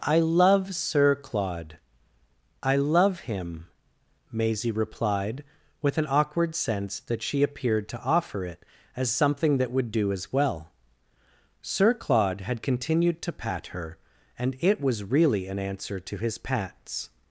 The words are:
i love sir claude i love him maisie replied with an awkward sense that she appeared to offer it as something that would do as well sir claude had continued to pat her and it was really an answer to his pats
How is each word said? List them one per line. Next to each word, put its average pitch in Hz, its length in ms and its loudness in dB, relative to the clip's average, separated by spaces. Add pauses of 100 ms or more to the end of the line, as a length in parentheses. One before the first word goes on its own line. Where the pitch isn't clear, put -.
i 156 160 4
love 185 540 4
sir 143 400 2
claude 92 640 -4 (840)
i 135 120 2
love 170 460 2
him 87 460 -6 (640)
maisie 113 400 0
replied 107 720 -2 (400)
with 143 160 0
an 151 100 -2
awkward 156 460 0
sense 101 460 -4
that 117 200 -4
she 139 220 0
appeared 113 460 0
to 120 120 -10
offer 135 420 -2
it 87 220 -10 (300)
as 127 160 -2
something 143 480 2
that 123 120 0
would 123 200 -2
do 101 200 2
as 92 220 -6
well 117 380 -2 (880)
sir 214 320 2
claude 104 480 2
had 113 220 -4
continued 160 580 0
to - 100 -4
pat 95 360 -6
her 82 320 -10 (400)
and 127 200 -2
it 185 220 0
was 120 220 0
really 110 440 2
an 98 120 -4
answer 98 400 -4
to 95 180 -8
his 110 220 -4
pats - 720 -6 (200)